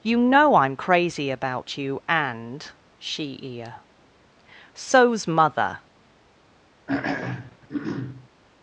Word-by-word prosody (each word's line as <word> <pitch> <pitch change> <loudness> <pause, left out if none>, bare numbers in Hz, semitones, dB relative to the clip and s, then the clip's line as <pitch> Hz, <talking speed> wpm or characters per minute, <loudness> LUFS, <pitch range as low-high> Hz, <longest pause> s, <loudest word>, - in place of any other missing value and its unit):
You 230 +2 +1
know 275 +4 +6
I'm 135 0 +3
crazy 175 -4 0
about 130 0 -6
you, 135 -1 -6
and," 135 -5 -3 0.3
she 145 -4 -7
ear, 120 -3 -14 0.9
"so's 240 -6 +3
Mother!" 160 -2 +1
150 Hz, 75 wpm, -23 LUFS, 135-190 Hz, 0.9 s, know